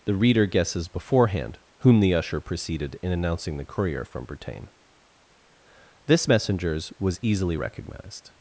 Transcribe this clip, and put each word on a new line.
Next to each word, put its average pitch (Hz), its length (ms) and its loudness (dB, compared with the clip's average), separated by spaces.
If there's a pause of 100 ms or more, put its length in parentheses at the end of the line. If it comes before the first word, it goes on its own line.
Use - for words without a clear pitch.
The 101 100 0
reader 113 300 4
guesses 90 420 -2
beforehand 95 720 0 (180)
whom 120 220 6
the 95 140 6
usher 82 260 -2
preceded 73 600 -6
in 90 100 -4
announcing 85 460 -2
the 69 80 -8
courier 78 400 -4
from 64 200 -12
Bretagne. 58 420 -12 (1400)
This 160 240 2
messengers 87 720 0
was 95 220 0
easily 95 360 0
recognized. - 760 -10 (100)